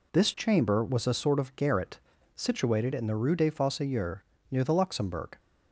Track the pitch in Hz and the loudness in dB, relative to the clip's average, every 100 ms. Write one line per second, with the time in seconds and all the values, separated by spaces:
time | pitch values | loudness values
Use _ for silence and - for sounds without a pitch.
0 | _ 160 214 - - 202 104 104 107 123 | _ 2 2 0 2 4 4 2 2 0
1 | - 120 147 143 131 - 143 104 85 - | 0 0 0 0 -2 -2 0 0 -2 -12
2 | _ _ _ - - 240 123 110 123 135 | _ _ _ -6 -4 -2 0 2 0 -2
3 | 110 110 123 170 156 - 139 - 139 123 | -2 0 0 2 0 0 -2 -2 -2 -2
4 | 87 98 _ _ _ 131 127 165 185 - | -2 -6 _ _ _ -2 2 2 0 -2
5 | 101 87 - - _ _ _ | -4 -4 -8 -16 _ _ _